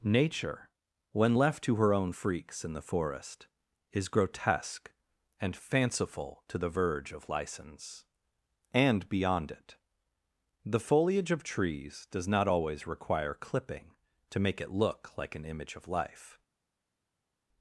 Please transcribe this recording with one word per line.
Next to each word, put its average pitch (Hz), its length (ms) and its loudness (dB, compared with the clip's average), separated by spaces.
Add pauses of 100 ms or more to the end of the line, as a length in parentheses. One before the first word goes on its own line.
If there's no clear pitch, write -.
Nature, 117 680 0 (400)
when 113 240 4
left 139 280 4
to 120 140 2
her 104 180 6
own 92 200 2
freaks - 520 -4
in 80 120 -6
the 73 120 -8
forest, 78 600 -4 (440)
is 95 180 -2
grotesque - 840 0 (480)
and 92 160 -4
fanciful 113 920 -2
to - 120 -6
the 87 100 0
verge 82 440 -2
of 78 180 -12
license, - 720 -8 (720)
and 123 340 4
beyond 92 420 0
it. - 240 -16 (880)
The 110 180 2
foliage 175 500 4
of 160 120 0
trees 73 680 -4
does 90 160 -2
not 101 200 4
always 80 380 0
require 78 480 -2
clipping - 600 -6 (340)
to - 100 -4
make 98 220 0
it - 100 -8
look 98 460 -2
like - 180 -8
an 78 120 -10
image 78 280 -8
of 85 140 -16
life. - 480 -6 (1200)